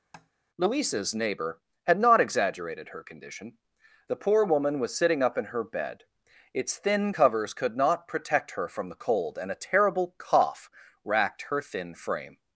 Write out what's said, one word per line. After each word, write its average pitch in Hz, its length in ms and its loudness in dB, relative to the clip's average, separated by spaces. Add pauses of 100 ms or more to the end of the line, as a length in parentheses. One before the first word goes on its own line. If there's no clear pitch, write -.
(580)
Louisa's 180 560 0
neighbor 98 480 -4 (220)
had 175 140 4
not 226 220 6
exaggerated 90 680 -2
her 82 120 -14
condition. 82 540 -16 (520)
The 123 80 -2
poor 214 280 2
woman 143 360 2
was 117 140 -4
sitting 165 280 2
up 123 160 2
in 107 80 -6
her 117 160 -6
bed. 73 400 -8 (500)
Its - 240 -4
thin 202 360 -2
covers 113 420 2
could 117 240 -4
not 147 320 0
protect - 440 -2
her 90 160 -6
from 92 200 -8
the 85 60 -14
cold, 90 440 -2
and 95 140 -6
a - 100 -10
terrible 185 540 0
cough - 540 2 (340)
racked 104 460 0
her 143 100 0
thin 90 360 -8
frame. 71 440 -6 (160)